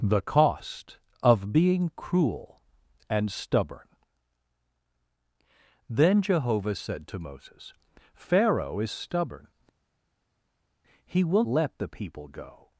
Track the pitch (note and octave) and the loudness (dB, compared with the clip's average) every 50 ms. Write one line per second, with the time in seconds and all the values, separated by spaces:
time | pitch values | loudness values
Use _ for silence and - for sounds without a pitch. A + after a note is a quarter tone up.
0 | A2 G2 G#2+ G2+ - - - D3 D#3 C3 D#2+ - - - - - - - - _ | 2 2 2 0 0 2 2 4 4 4 0 -4 -12 -16 -16 -16 -18 -20 -20 _
1 | _ _ _ _ - B2 A#2+ G2+ F#2+ G2+ G#2 D#3 F3 F3+ F#3 F3+ F3+ E3 _ - | _ _ _ _ 4 6 6 6 2 0 2 2 4 4 2 0 -2 -4 _ -8
2 | - - - F3+ E3 A2+ D#2+ B1+ - _ - _ _ _ _ _ _ _ _ _ | -8 -2 0 2 2 2 0 -4 -10 _ -20 _ _ _ _ _ _ _ _ _
3 | _ _ A2 G#2 G#2 G#2 - - - _ - A#2 F#2+ C#2+ - - - _ _ _ | _ _ -2 0 0 -2 -4 -8 -6 _ 0 0 0 0 -8 -18 -18 _ _ _
4 | _ _ _ _ _ _ _ _ _ _ _ _ _ _ _ _ _ _ _ _ | _ _ _ _ _ _ _ _ _ _ _ _ _ _ _ _ _ _ _ _
5 | _ _ _ _ _ _ _ _ _ _ _ _ _ _ _ _ _ - A#2 A2 | _ _ _ _ _ _ _ _ _ _ _ _ _ _ _ _ _ -6 2 4
6 | D3+ F3+ G3+ G#3 F#3+ - F#3 D#3+ C3 A#2+ A2+ G#2+ G2 G#2 G2+ - - - F#2 D2+ | 4 6 6 4 4 2 0 0 2 0 0 0 0 -2 -4 -4 -6 -8 -8 -8
7 | D2+ - - F2+ E2 D2 C#2+ C2+ - - - - - - - _ _ _ _ - | -8 -10 -10 -8 -8 -10 -12 -14 -18 -20 -20 -20 -20 -20 -20 _ _ _ _ -20
8 | _ _ _ _ - - F3 F#3+ A#3 A3+ D#3+ G2+ D2 C#2 D#2 G2 A2 G#2+ - - | _ _ _ _ -4 0 2 2 2 2 0 0 -2 -4 -4 -4 -4 -6 -6 -12
9 | - - - F3 E3+ B2 - C#2+ - _ _ _ _ _ _ _ _ _ _ _ | -10 -6 -4 -4 -4 -4 -8 -16 -20 _ _ _ _ _ _ _ _ _ _ _
10 | _ _ _ _ _ _ _ _ _ _ _ _ _ _ _ _ _ _ _ _ | _ _ _ _ _ _ _ _ _ _ _ _ _ _ _ _ _ _ _ _
11 | _ _ - F3+ F#3 D#3+ F3+ G#3+ A#3+ A2+ A#2+ D3+ D#3+ C3+ _ _ G2+ E2+ - - | _ _ 0 0 2 2 2 2 2 2 0 0 0 -2 _ _ -10 -10 -6 -10
12 | G#2 E2 - D2+ D2 C#2 - D2+ C#2 C2+ - - B1+ _ _ | -10 -10 -8 -14 -14 -14 -14 -14 -14 -16 -18 -20 -20 _ _